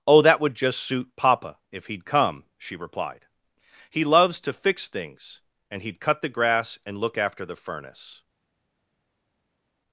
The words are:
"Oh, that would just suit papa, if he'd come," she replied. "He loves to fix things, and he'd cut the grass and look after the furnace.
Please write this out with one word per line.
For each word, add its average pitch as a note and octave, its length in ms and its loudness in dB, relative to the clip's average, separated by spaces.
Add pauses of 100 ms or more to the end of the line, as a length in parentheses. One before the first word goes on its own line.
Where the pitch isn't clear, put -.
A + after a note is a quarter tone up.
"Oh, D3+ 160 10
that D3+ 180 6
would C#3+ 140 -2
just C3 240 -2
suit - 360 -6
papa, A#2 420 2 (140)
if F#2+ 140 -14
he'd G2+ 200 -12
come," G2+ 400 0 (120)
she - 180 -14
replied. E2 520 -10 (640)
"He D#3+ 120 -2
loves E3+ 360 4
to - 120 -4
fix - 360 -4
things, - 540 -12 (280)
and G2 140 -12
he'd G#2+ 180 -12
cut D3+ 220 -2
the D3+ 60 -6
grass A#2 580 -2
and G2+ 100 -10
look A2+ 220 -4
after G2 260 -4
the E2+ 100 -12
furnace. - 680 -14 (1700)